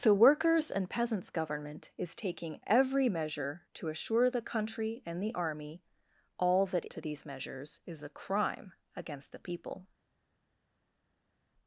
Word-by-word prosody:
The 215 -3 +7
Workers' 305 +8 +7
and 190 -2 -1
Peasants' 235 -5 +2
Government 150 -2 -4
is 170 - -3
taking 170 -6 -4
every 265 +3 +5
measure 155 - -3
to 160 - -4
assure 230 +10 +3
the 245 -1 -1
country 225 +1 -3
and 170 +2 -5
the 215 +2 -1
Army 155 0 -4 0.6
all 180 +2 +5
that 180 -2 -1
to - - -6
these 150 -1 -3
measures 135 +1 -6
is 160 -3 -7
a 145 - -7
crime 195 +2 -2 0.2
against 145 -3 -6
the - - -12
People. 180 +1 -8
180 Hz, 140 wpm, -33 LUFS, 155-225 Hz, 0.6 s, The